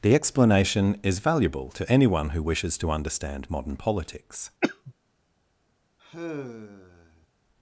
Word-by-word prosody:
The 105 +6 +6
explanation 100 -8 +4
is 95 -1 0
valuable 65 -9 0
to - - -6
anyone 95 - +4
who 80 +2 -4
wishes 80 +1 -2
to 85 - -4
understand 75 -3 -5
modern 70 - -6
politics. 105 -4 -6
90 Hz, 95 wpm, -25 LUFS, 75-105 Hz, -, The